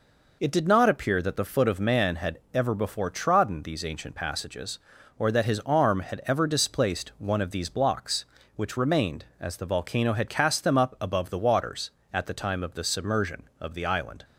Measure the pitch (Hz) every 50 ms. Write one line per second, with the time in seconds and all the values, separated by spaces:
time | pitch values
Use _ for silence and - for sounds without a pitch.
0 | _ _ _ _ _ _ _ _ - 147 147 175 156 175 208 226 240 226 156 -
1 | - - 98 90 87 98 - - 101 - - 139 127 113 98 92 101 113 123 123
2 | 104 90 85 82 98 85 80 - _ _ - 127 123 123 110 101 107 - - 110
3 | 98 87 - - - - 175 202 185 113 87 76 76 82 80 78 87 80 78 -
4 | - - - - 85 76 73 - - - - 64 - - - - _ - - -
5 | - - _ - 113 110 110 120 107 120 107 107 - - 147 160 147 113 98 95
6 | 92 - - 95 - - 135 147 160 156 151 139 - - - - 123 101 87 -
7 | - - - - 104 101 107 107 98 90 95 95 87 82 - 117 135 127 87 -
8 | _ - - - - _ _ - - _ _ - 107 - - 123 127 143 170 160
9 | 113 87 71 - - - _ _ 90 90 - - 98 90 98 90 87 - - 120
10 | 117 117 107 110 110 - - - 147 156 - - - 170 139 131 127 131 - _
11 | 104 92 98 92 90 - - 90 104 120 117 98 - 57 50 - - - _ _
12 | _ _ - 95 - - 90 - - 101 95 92 90 85 - 87 85 - - 98
13 | 87 101 110 110 101 87 - - - - _ _ 82 82 80 85 85 85 95 90
14 | 69 55 55 - - _ _